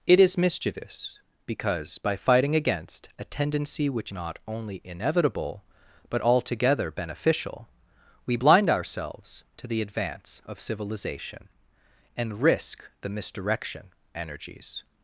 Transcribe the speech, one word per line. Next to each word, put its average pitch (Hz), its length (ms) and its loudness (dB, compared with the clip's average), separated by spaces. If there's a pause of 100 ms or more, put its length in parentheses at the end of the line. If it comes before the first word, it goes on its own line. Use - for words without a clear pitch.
It 180 120 10
is 185 180 6
mischievous - 800 -2 (260)
because 92 540 -2
by 101 160 0
fighting 131 400 4
against 101 540 -2 (100)
a - 40 -8
tendency 147 640 -2
which 123 240 -4
not 87 280 -8 (100)
only 110 340 -6
inevitable 104 800 -2 (460)
but 120 140 -2
altogether 123 680 2
beneficial, - 800 -2 (580)
we 123 100 0
blind 160 360 6
ourselves - 720 -2 (140)
to - 100 -12
the 113 140 0
advance 101 680 -6
of - 140 -10
civilization 104 880 -4 (680)
and 113 240 -4
risk - 440 2 (160)
the 104 80 -6
misdirection 101 760 -4 (280)
energies. - 720 -10 (180)